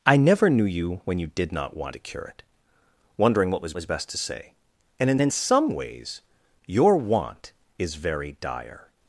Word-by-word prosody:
"I 135 +1 +7
never 195 +9 +6
knew 115 -8 +4
you 90 -1 -4
when 90 -1 -2
you 85 - -5
did 85 +2 -4
not 70 -5 -6
want - - -8
the - - -14
curate, - - -13 0.7
wondering 105 -4 +3
what - - -2
was 85 -2 -9
was 90 -2 -8
best - - -5
to - - -9
say; - - -6 0.4
"and 130 0 +2
in 135 +1 +3
in 140 -1 +3
some 275 - +3
ways, 455 -1 -9 0.5
your 200 -2 +5
want 110 - -3 0.2
is 80 -4 -4
very 75 -1 -5
dire." 60 0 -10
95 Hz, 185 wpm, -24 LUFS, 85-140 Hz, 0.7 s, I